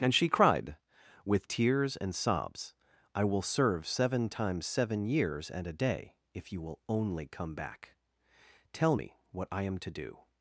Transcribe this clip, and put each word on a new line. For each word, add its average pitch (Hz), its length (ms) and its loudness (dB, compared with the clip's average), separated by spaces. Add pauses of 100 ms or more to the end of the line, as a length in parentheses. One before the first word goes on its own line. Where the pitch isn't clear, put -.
And 127 140 4
she 170 120 4
cried 78 500 4 (460)
with 101 280 2
tears 135 480 2
and 95 180 -4
sobs, - 580 -2 (400)
"I 101 120 2
will 98 160 2
serve 95 440 2
seven 123 440 0
times 90 360 -2
seven 107 400 -2
years 92 440 -2
and 87 180 -6
a 80 60 -6
day 110 420 -4 (180)
if - 200 -10
you 87 80 -6
will 80 260 -10
only 104 380 -2
come 80 280 -8
back. - 420 -12 (760)
Tell 160 240 4
me 64 220 -2 (160)
what 92 200 -6
I 98 120 -2
am 95 160 -2
to - 100 -8
do." 73 380 -10 (140)